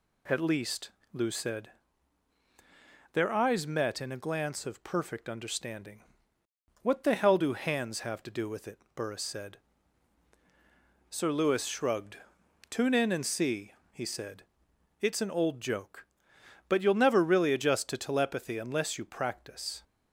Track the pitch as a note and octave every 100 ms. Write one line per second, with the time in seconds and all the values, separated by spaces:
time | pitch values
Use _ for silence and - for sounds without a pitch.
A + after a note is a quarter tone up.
0 | _ _ - C3+ D#3+ D3+ A#2+ - - _
1 | _ B2 A#2 - A#2+ A2 G#2+ _ _ _
2 | _ _ _ _ _ _ _ - - -
3 | _ - F#3 G#3+ B3 A3+ D3+ D#3 C3 -
4 | C3 C3 D3+ D#3+ D3+ C#3+ - - - F3+
5 | D#3 A2+ - A2+ A2+ - A#2+ G#2+ G#2 G#2+
6 | _ _ _ _ _ _ _ _ A3+ C4+
7 | D4 G#3+ G3+ F#3+ D#3 A#2 - D3 A#2 A2
8 | A#2+ G#2+ - A2+ G#2+ G#2+ A2 G#2+ _ -
9 | A2 G#2 - G#2+ G2+ G2 _ _ _ _
10 | _ _ _ _ _ _ _ _ _ _
11 | _ - E3+ D3 D#3 B2+ - - C#3 A2
12 | G2+ - - _ _ _ - - B3+ B3
13 | A3+ F3 C3+ - D3+ G#2+ G#2 _ _ -
14 | A#2 - G2+ G2 _ _ _ _ _ _
15 | G#3+ - G#3 E3+ E3 C3+ A#2+ G#2 G2 -
16 | - _ _ - - - _ F#3+ G3 G3
17 | C4 A3+ E3 F#3 D#3+ C3+ C#3+ C3+ - C3
18 | - C#3 C#3 - - A2+ A#2 D3 - -
19 | G#2+ - G#2 - - - - - _ _
20 | _